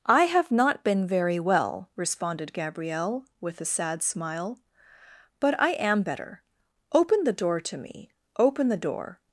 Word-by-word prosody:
I - - +7
have 345 -3 +2
not 250 +5 +3
been 195 -3 +1
very 175 -2 +1
well," 185 +1 0
responded 170 -3 -3
Gabrielle, 165 - -4
with 170 -1 -8
a - - -8
sad 165 0 -1
smile,.. 170 +7 -3 0.8
"but 285 0 +2
I 300 +3 +5
am 210 -7 +2
better."" - - -7 0.5
Open 340 +7 +4
the 240 - +2
door 175 -4 -1
to - - -6
me. - - -15 0.3
Open 265 +3 +4
the 215 - +1
door - - -6
190 Hz, 155 wpm, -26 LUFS, 170-255 Hz, 0.8 s, I